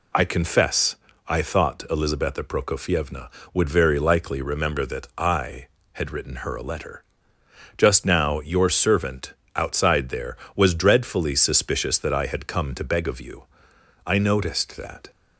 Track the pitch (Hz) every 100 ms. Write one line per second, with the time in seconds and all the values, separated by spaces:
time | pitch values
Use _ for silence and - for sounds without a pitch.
0 | _ - 90 87 85 - 71 - - -
1 | _ _ - 82 73 98 78 - - 80
2 | 76 73 73 - 73 71 - 69 - 85
3 | 71 65 67 - - - 80 82 82 71
4 | 78 85 - 69 67 73 76 73 65 65
5 | - - 85 82 62 62 69 _ _ -
6 | 76 73 67 67 80 58 64 80 - -
7 | _ _ _ _ _ - - - 107 101
8 | 95 85 73 76 73 87 92 - 110 101
9 | 71 65 - - _ - 80 - 92 76
10 | 64 64 60 - - - 98 82 92 123
11 | 123 98 78 69 - 76 - 71 65 -
12 | 78 71 71 73 71 90 71 65 71 85
13 | 82 62 60 - _ _ _ _ _ _
14 | - 101 104 104 85 - - - - -
15 | - _ _